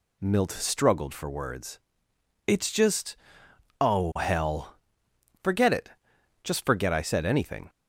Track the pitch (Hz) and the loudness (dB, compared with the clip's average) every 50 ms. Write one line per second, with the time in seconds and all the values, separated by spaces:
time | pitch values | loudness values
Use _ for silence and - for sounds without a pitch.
0 | _ _ _ _ 98 98 101 101 95 90 - - - - - - 139 127 98 78 | _ _ _ _ -2 2 2 2 2 0 -4 -6 -6 -6 -2 4 4 4 4 4
1 | 73 69 - - 78 71 69 73 69 64 62 64 - - - _ _ _ _ _ | -2 -8 -8 -10 -10 -8 -6 -6 -8 -8 -10 -10 -12 -14 -16 _ _ _ _ _
2 | _ _ _ _ _ _ _ _ _ - 208 196 - - - 208 220 214 - - | _ _ _ _ _ _ _ _ _ 0 0 0 0 -4 2 4 4 4 2 -2
3 | - - - _ _ - - - - - - _ _ _ _ _ 143 120 104 95 | -6 -10 -16 _ _ -20 -20 -20 -20 -20 -20 _ _ _ _ _ 2 2 2 2
4 | 90 82 80 - - - 90 82 78 78 78 78 - - - _ _ _ _ _ | 0 0 -2 -4 -2 0 0 0 0 -2 -4 -6 -8 -12 -20 _ _ _ _ _
5 | _ _ _ _ _ _ _ _ - 190 185 202 247 233 143 - - - - _ | _ _ _ _ _ _ _ _ -4 -4 2 2 2 2 2 0 -4 -10 -20 _
6 | _ _ _ _ _ _ _ _ - - 143 - - - 123 92 98 92 82 78 | _ _ _ _ _ _ _ _ -6 -6 -6 -2 0 0 2 2 2 0 0 0
7 | 80 - - 87 78 90 131 147 - - - 52 50 - _ _ _ | 0 0 -2 0 0 0 0 0 -2 -4 -10 -14 -14 -18 _ _ _